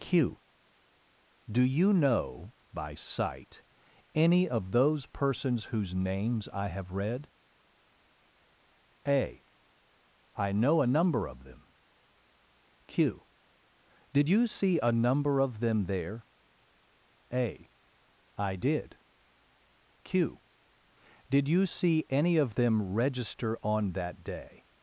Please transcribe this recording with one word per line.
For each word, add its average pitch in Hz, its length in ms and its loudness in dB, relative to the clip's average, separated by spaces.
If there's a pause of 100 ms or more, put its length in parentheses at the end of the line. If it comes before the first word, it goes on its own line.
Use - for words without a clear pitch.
Q. 135 380 2 (1080)
Do 113 120 2
you 147 320 4
know 90 540 2 (260)
by 76 220 -6
sight, 71 640 -6 (540)
any 170 340 2
of 101 220 -2
those 139 340 2
persons 127 600 -2
whose 98 300 -2
names 98 560 -2
I 98 160 -4
have 90 240 -6
read? 107 380 -4 (1800)
A. 117 360 0 (920)
I 101 160 -2
know 127 300 2
a 123 60 2
number 139 400 2
of 64 160 -12
them. 65 240 -18 (1200)
Q. - 380 0 (840)
Did 143 180 2
you 220 200 4
see 185 340 0
a 117 120 2
number 135 480 2
of 127 180 -2
them 110 260 2
there? 95 400 -4 (1040)
A. 120 360 -4 (680)
I 98 180 -2
did. 123 420 -2 (1040)
Q. 165 360 0 (880)
Did 139 200 2
you 180 160 4
see 165 440 0
any 165 280 2
of 131 180 2
them 110 380 2
register 117 680 -2
on 107 300 0
that 90 320 -6
day? 85 420 -10 (180)